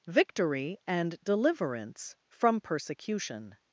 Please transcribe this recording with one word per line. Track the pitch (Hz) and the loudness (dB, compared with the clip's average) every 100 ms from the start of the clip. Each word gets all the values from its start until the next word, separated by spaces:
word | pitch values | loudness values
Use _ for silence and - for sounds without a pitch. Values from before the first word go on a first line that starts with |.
| - | 4
Victory | 202 - - 170 135 139 190 - | 4 4 2 0 0 -4 -8 -2
and | 175 170 170 | 0 0 -4
deliverance | - 202 277 339 156 120 107 - - - _ | -2 2 2 2 -4 -4 -8 -12 -16 -18 _
from | _ 233 226 | _ 2 2
persecution. | - 156 - 147 - 214 - 113 107 - _ | -2 -4 -4 -10 -6 -6 -6 -10 -14 -20 _